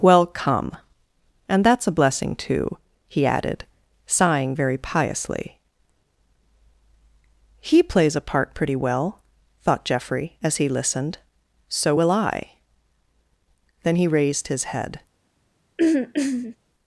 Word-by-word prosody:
Well, 180 Hz, -2 st, +9 dB
'come. 175 Hz, -, -2 dB, 0.7 s
And 195 Hz, 0 st, +3 dB
that's 245 Hz, +1 st, +5 dB
a 205 Hz, -, +2 dB
blessing 135 Hz, -4 st, +1 dB
too," -, -, -3 dB, 0.3 s
he -, -, -1 dB
added, -, -, -1 dB, 0.4 s
sighing 145 Hz, -8 st, +3 dB
very 130 Hz, -1 st, 0 dB
piously. -, -, -3 dB, 2.0 s
"He 330 Hz, +3 st, +6 dB
plays 165 Hz, -, +3 dB
a 145 Hz, -, -1 dB
part 135 Hz, -1 st, -2 dB
pretty 145 Hz, -4 st, -1 dB
well," 130 Hz, +7 st, -2 dB, 0.4 s
thought -, -, +1 dB
Geoffrey 135 Hz, +6 st, -3 dB
as 160 Hz, -2 st, +1 dB
he 145 Hz, -, +1 dB
listened. 135 Hz, +4 st, -2 dB, 0.5 s
"So 150 Hz, -3 st, +2 dB
will 165 Hz, +3 st, +4 dB
I". 220 Hz, +3 st, -2 dB, 1.2 s
Then 170 Hz, 0 st, +2 dB
he 180 Hz, 0 st, +3 dB
raised 145 Hz, -3 st, +1 dB
his 135 Hz, -2 st, -2 dB
head. -, -, -7 dB
155 Hz, 110 wpm, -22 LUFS, 135-180 Hz, 2.0 s, Well